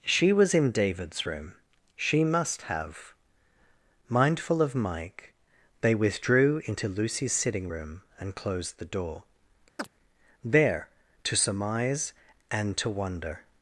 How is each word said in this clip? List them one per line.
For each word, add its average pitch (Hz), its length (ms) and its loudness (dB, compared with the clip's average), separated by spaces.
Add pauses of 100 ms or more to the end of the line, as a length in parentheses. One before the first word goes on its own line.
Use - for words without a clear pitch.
"She - 300 4
was 196 200 6
in 147 180 4
David's 92 560 -2
room. 78 300 -8 (420)
She - 260 2
must 160 400 0
have." 80 520 -8 (920)
Mindful 156 560 2
of 135 120 0
Mike, 90 600 -4 (460)
they 113 120 4
withdrew 127 720 2
into 107 240 -4
Lucy's 110 440 -4
sitting 92 360 -2
room 80 360 -10 (180)
and 95 160 -8
closed 92 420 -6
the 82 140 -12
door, 87 320 -6 (1200)
there 120 460 4 (360)
to - 100 -4
surmise 113 760 -2 (380)
and 104 260 -2
to - 120 -4
wonder. 92 540 -6 (180)